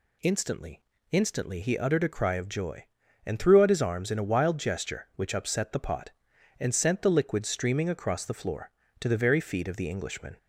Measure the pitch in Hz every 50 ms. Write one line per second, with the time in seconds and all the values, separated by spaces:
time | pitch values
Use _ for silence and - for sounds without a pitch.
0 | _ _ _ _ - 170 196 - - - - - - 82 78 _ _ _ _ _
1 | _ _ - 185 220 - - - - - 95 85 95 120 120 - - 131 156 165
2 | 180 196 - - 113 92 92 90 90 101 - 104 95 80 62 - - _ _ _
3 | _ _ _ _ _ - 110 107 - 175 196 196 202 202 202 156 123 90 87 90
4 | 92 95 110 107 104 98 110 123 147 170 165 143 - 117 90 - - - - -
5 | - _ _ - 98 - - 98 - - - 113 107 - - 139 - - 85 65
6 | - - _ _ _ _ _ _ _ _ _ _ 127 123 120 - - 156 180 -
7 | - 202 175 151 135 - - 104 107 - - - - 123 123 143 160 175 170 -
8 | - 107 90 - - - - - - 92 78 64 - - _ _ _ _ _ _
9 | - 120 117 110 120 120 139 160 - - - 90 82 92 87 - 92 76 90 98
10 | 80 - - - - 71 - _ _